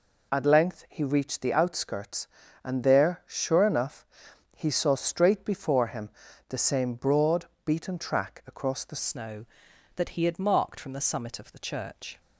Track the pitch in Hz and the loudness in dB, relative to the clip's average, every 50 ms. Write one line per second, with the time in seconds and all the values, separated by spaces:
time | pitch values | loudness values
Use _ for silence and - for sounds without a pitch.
0 | _ _ _ _ _ _ 139 139 123 143 147 156 170 180 - - - _ - - | _ _ _ _ _ _ -4 0 4 6 6 6 6 4 -2 -10 -20 _ -6 -4
1 | 147 131 143 147 135 - - - - 127 95 151 175 180 - - - - 117 101 | -2 2 2 0 0 0 -6 -4 -2 0 2 2 2 2 0 -6 -6 -6 -8 -8
2 | 104 _ - - - _ _ - - - - _ _ 131 131 127 120 135 135 139 | -8 _ -8 -8 -8 _ _ -20 -20 -20 -20 _ _ -6 -4 0 4 6 6 6
3 | 147 175 175 - _ _ - - - - 160 175 202 214 170 120 127 139 - - | 6 4 0 -6 _ _ -8 -8 -2 2 2 4 4 4 2 0 -2 -2 -8 -16
4 | _ _ _ - - - - _ _ _ _ _ - 151 135 - - 151 139 - | _ _ _ -20 -20 -20 -20 _ _ _ _ _ -4 -2 -2 2 2 2 2 2
5 | - - - - 170 185 214 - - - 196 - - - 143 127 120 107 - 117 | 0 -4 2 4 4 4 4 2 -2 -4 -4 -2 0 2 2 2 2 0 -2 -8
6 | 104 104 _ - - - - - _ _ - 123 - - 147 131 127 123 120 117 | -10 -10 _ -20 -20 -20 -20 -20 _ _ -4 -2 0 0 0 0 0 -2 -4 -2
7 | - 135 147 147 151 156 165 175 - _ _ _ _ - 151 165 - - 185 165 | 0 2 2 4 4 2 2 0 -2 _ _ _ _ -2 -2 -2 -2 -8 -8 -8
8 | - - - 113 95 - _ - _ - _ - - 135 131 - - - 147 - | -6 -2 -2 -2 -2 -2 _ -20 _ -20 _ -4 -4 -2 -2 -4 -8 -10 -6 -4
9 | - - - 127 113 110 107 107 113 _ _ _ _ _ _ _ _ _ _ - | -4 -4 -4 -6 -8 -8 -10 -12 -12 _ _ _ _ _ _ _ _ _ _ -4
10 | 175 - - 170 165 170 170 - 190 208 196 156 98 - - - - 135 131 139 | -4 -4 -2 0 0 0 0 0 0 2 2 2 2 0 -6 -14 -12 -10 -8 -4
11 | - - - 139 117 117 - - 104 - - - - - 156 127 101 101 - _ | -2 -2 -2 -2 -6 -6 -10 -12 -14 -16 -18 -14 -10 -8 -6 -6 -8 -8 -12 _
12 | - - - _ _ _ _ | -16 -16 -16 _ _ _ _